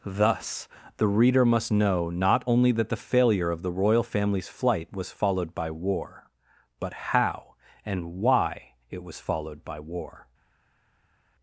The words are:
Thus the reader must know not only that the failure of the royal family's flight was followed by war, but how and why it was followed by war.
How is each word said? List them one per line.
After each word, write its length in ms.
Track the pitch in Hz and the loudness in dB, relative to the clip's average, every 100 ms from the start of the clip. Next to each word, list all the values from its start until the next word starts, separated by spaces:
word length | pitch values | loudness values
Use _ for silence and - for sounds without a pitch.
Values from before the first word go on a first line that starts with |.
Thus 640 | 104 98 107 - - - - - - - | -8 0 2 2 -6 -12 -14 -20 -20 -2
the 100 | 107 | 2
reader 380 | 104 123 127 | 4 4 6
must 260 | 120 117 - | 4 2 2
know 380 | 104 104 92 85 | 2 2 2 -2
not 340 | 87 95 123 | 0 2 2
only 280 | 127 120 123 | 2 4 4
that 160 | 113 110 | 2 -2
the 80 | 110 | -4
failure 540 | - 123 123 101 85 | 0 2 4 2 0
of 120 | 85 | -2
the 100 | 90 | -4
royal 300 | 90 104 117 | 0 2 2
family's 460 | 113 104 101 98 - | 0 -2 0 -2 -4
flight 440 | - 127 98 80 | -2 0 0 -4
was 180 | 98 90 | -8 -8
followed 440 | - 101 92 85 | -2 0 0 -4
by 160 | 87 82 | -6 -6
war, 600 | 80 92 90 73 - _ _ _ _ _ _ | -4 -2 -2 -6 -14 _ _ _ _ _ _
but 140 | 95 | -8
how 640 | - - 127 107 82 - _ _ _ | -8 -2 0 0 -4 -14 _ _ _
and 300 | 107 95 85 | -6 -4 -4
why 600 | 87 113 123 82 85 - _ _ | -2 2 2 2 -4 -16 _ _
it 120 | 90 | -12
was 180 | 87 - | -12 -10
followed 440 | - 80 78 76 | -4 -4 -4 -10
by 160 | 80 78 | -10 -10
war. 480 | 78 87 78 - - _ _ _ _ _ _ _ _ _ _ _ | -8 -8 -10 -16 -20 _ _ _ _ _ _ _ _ _ _ _